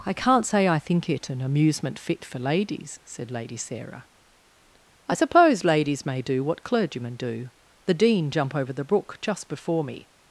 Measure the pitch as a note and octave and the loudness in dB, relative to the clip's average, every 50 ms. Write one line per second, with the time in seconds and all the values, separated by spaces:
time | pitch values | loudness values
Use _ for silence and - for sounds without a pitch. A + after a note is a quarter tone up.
0 | - G3 F#3 - - B3+ C4 B3 A3 - - G#3 F#3+ F#3 E3 D3+ - - F3 F3 | -4 -6 -6 0 2 4 4 4 4 2 2 4 4 4 2 2 2 2 0 0
1 | - - D3+ - - - C3+ B2+ C3 C3 C#3 D3 D#3 D#3 D3 - - C3+ A2+ - | 2 0 -4 -4 -4 -8 -6 -4 -2 0 4 4 4 4 4 2 -4 -6 -6 -6
2 | - - E3+ - - - - C3 B2 C3+ D3+ F#3 G#3+ G3+ D#3 - - D3 - - | -4 -6 -6 -6 -6 -12 -10 -4 -2 0 0 0 0 -2 -6 -10 -10 -14 -16 -18
3 | _ - - - B2 A2+ B2 A#2 A#2 A2 A2+ A2 - - A#2+ A2 A#2 - - - | _ -18 -12 -12 -10 -8 -8 -8 -8 -8 -10 -10 -8 -8 -8 -10 -10 -12 -14 -18
4 | - _ _ _ _ _ _ _ _ _ _ _ _ _ _ _ _ _ _ _ | -20 _ _ _ _ _ _ _ _ _ _ _ _ _ _ _ _ _ _ _
5 | _ - C4+ - E4 - - E4+ F4 D#4+ C4 F3 F#3 E3+ D#3 D#3 D3+ C#3+ C#3+ C3 | _ -4 2 2 2 6 8 8 8 8 6 4 2 2 2 2 2 0 -2 -4
6 | - D3 C3 C3 B2 - C3+ C3 C3+ D3 E3 - _ - B3 A#3 G3+ - - B2+ | -4 -6 -6 -4 -2 -2 0 0 0 -2 -4 -4 _ -2 0 0 0 -2 -4 -8
7 | A#2+ A#2+ B2 B2 C3 A#2+ A2+ A2+ B2 B2+ _ _ _ _ _ _ _ - F3+ D3+ | -8 -8 -8 -6 -6 -6 -6 -6 -8 -12 _ _ _ _ _ _ _ -4 2 4
8 | G#3+ A#3 A3 G3+ D#3 C#3+ C#3 D#3+ C#3 C3 - D3+ C3+ B2+ C3 D3 C3+ C#3 G#3 G3+ | 4 4 4 2 0 0 0 0 -2 0 -2 -4 -4 -4 -6 -8 -2 0 0 0
9 | - - - - - - F#3+ - - _ D3+ - - - E3 E3 D3+ B2+ A#2 - | 0 -4 -14 -8 -6 -6 -6 -6 -6 _ -12 -8 -4 -2 -2 -2 -2 -4 -8 -12
10 | - _ _ _ _ _ | -16 _ _ _ _ _